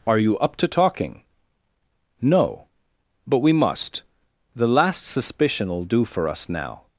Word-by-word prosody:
"Are 110 -1 +3
you 110 -1 +2
up 150 0 -1
to 175 - +2
talking?" 185 +2 0 1.0
"No; - - +2 0.6
but - - +2
we 155 - +4
must. 160 - 0 0.5
The 120 0 +1
last 165 +10 +3
suspicion'll 105 -10 -1
do 115 +7 +1
for 80 -7 -4
us 75 - -5
now." - - -8
120 Hz, 135 wpm, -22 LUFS, 110-155 Hz, 1.0 s, we